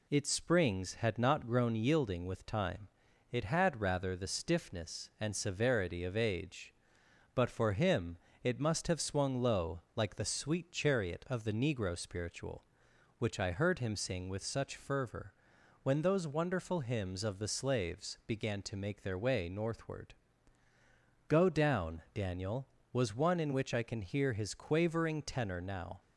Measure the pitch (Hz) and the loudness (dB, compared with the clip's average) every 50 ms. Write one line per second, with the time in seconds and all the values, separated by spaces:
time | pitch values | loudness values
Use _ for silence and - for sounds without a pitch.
0 | _ _ 143 143 143 - - - - - 170 180 165 120 95 92 92 - - - | _ _ 0 0 2 0 -4 -4 2 4 4 6 6 4 2 0 -4 -6 -4 0
1 | - 113 107 - 113 131 151 147 147 117 120 123 120 117 113 110 110 131 160 160 | 0 0 2 4 4 4 4 2 0 0 2 2 4 4 2 2 4 4 4 4
2 | 135 98 90 87 87 90 92 - - - - 110 98 87 90 104 104 - _ _ | 2 0 -2 -4 -2 -4 -6 -6 -6 -4 0 0 0 0 -2 -6 -12 -16 _ _
3 | _ _ _ _ _ _ - 120 113 95 147 175 190 190 143 113 104 92 92 90 | _ _ _ _ _ _ -4 -4 -2 0 2 4 4 2 2 2 2 2 2 2
4 | 95 92 92 87 98 90 - - - - 170 170 - - - 87 82 - - - | 0 -2 -2 -2 -4 -4 -4 -4 0 0 0 0 0 -6 -8 -8 -8 -8 -10 -12
5 | - - _ _ 107 107 101 - - 107 92 92 113 131 127 110 92 87 87 87 | -12 -14 _ _ -4 -2 -2 -2 -2 -4 0 2 2 4 4 4 2 0 -2 -2
6 | 87 92 92 113 117 110 92 85 87 90 - - - - _ _ _ _ _ _ | -2 -2 0 0 2 2 0 -2 -4 -8 -12 -16 -18 -18 _ _ _ _ _ _
7 | _ _ _ _ _ _ _ 131 123 - - - 117 107 98 98 165 190 170 110 | _ _ _ _ _ _ _ 0 0 0 2 0 2 2 4 4 4 4 4 2
8 | 85 85 85 - _ - _ _ - 123 120 117 139 160 165 - - - 170 147 | 0 -4 -10 -12 _ -20 _ _ -2 -2 -2 0 0 0 0 0 0 0 0 0
9 | - - - 147 139 135 131 123 123 123 110 95 82 82 87 85 _ _ _ 113 | -2 -2 0 0 0 2 2 2 2 4 4 4 2 0 -4 -8 _ _ _ 0
10 | 110 101 - - 104 - - - - 135 165 180 165 _ - - - 147 139 120 | 0 0 0 -4 -4 -4 -4 -4 -2 -2 -2 -2 -2 _ -6 0 2 4 4 4
11 | 98 87 85 - - - 131 117 107 113 104 110 127 156 151 120 104 90 87 - | 2 -2 -4 -6 -6 -6 -6 -2 -2 -2 0 2 2 2 2 2 0 -2 -2 -4
12 | - - - 90 87 85 - - - 87 82 - _ _ _ _ _ _ _ _ | -8 -8 -6 -6 -6 -6 -8 -10 -10 -10 -10 -12 _ _ _ _ _ _ _ _
13 | _ _ _ _ 120 117 - - 98 90 87 87 156 180 180 - 127 110 107 - | _ _ _ _ -2 -2 0 0 0 0 2 2 2 2 2 2 -2 -2 -2 -4
14 | - - 98 90 90 92 95 98 - - - 139 139 - - - - - 139 139 | -4 -4 -4 -6 -4 -4 -6 -6 -6 -4 -4 -4 -4 -4 -8 -14 -6 -2 -2 -2
15 | 131 110 - - - 104 _ _ _ _ _ _ _ - _ _ _ 135 135 151 | -2 -4 -6 -12 -12 -12 _ _ _ _ _ _ _ -20 _ _ _ 0 2 2
16 | 156 185 196 196 170 147 135 156 170 180 185 180 - - 185 175 127 110 127 113 | 2 2 2 2 -2 -2 -2 -2 0 0 0 -2 -2 -2 -2 -2 0 0 0 0
17 | 98 92 92 92 107 110 95 98 107 98 - - - 135 135 117 90 82 78 - | 0 -2 -4 -2 -2 -4 -2 -2 -4 -4 -2 -2 0 0 2 2 0 -2 -4 -6
18 | - - - - _ - 113 104 - 110 104 98 - - - 98 98 104 101 - | -10 -12 -12 -12 _ -6 -4 -2 -2 -2 -2 -4 -4 -6 -6 -4 -4 -4 -6 -4
19 | - 101 92 92 107 127 135 107 87 85 92 104 107 113 110 - - - - 98 | -4 -4 -4 0 0 0 0 0 0 -2 -4 -4 -4 -4 -4 -6 -10 -12 -12 -12
20 | 95 - - _ _ _ _ _ _ _ _ _ _ _ _ _ _ _ _ _ | -12 -16 -20 _ _ _ _ _ _ _ _ _ _ _ _ _ _ _ _ _
21 | _ _ _ _ _ _ 147 160 185 190 147 151 151 151 135 104 85 80 82 80 | _ _ _ _ _ _ 6 6 6 6 4 4 4 4 4 2 0 -2 -6 -8
22 | - _ _ 107 101 92 90 90 92 95 110 135 131 _ _ _ _ _ - 120 | -12 _ _ -2 -2 -2 -2 -2 -2 -2 -4 -4 -6 _ _ _ _ _ 0 2
23 | 127 107 98 120 151 175 180 170 156 147 131 135 131 - - 120 113 - 120 110 | 2 2 2 0 2 2 2 2 0 0 0 0 0 0 -2 -2 -2 -2 -4 -6
24 | 98 87 - 143 139 135 113 98 107 98 - - - - 147 160 170 170 156 165 | -4 -2 0 0 2 2 0 0 -2 -4 -6 -10 -2 0 2 4 4 2 2 0
25 | 165 160 156 151 - - - 135 117 98 90 87 90 95 98 90 85 87 92 - | 0 0 -2 -2 -4 -4 -4 -2 -2 -2 -2 -4 -4 -4 -6 -6 -6 -8 -10 -14
26 | _ _ _ | _ _ _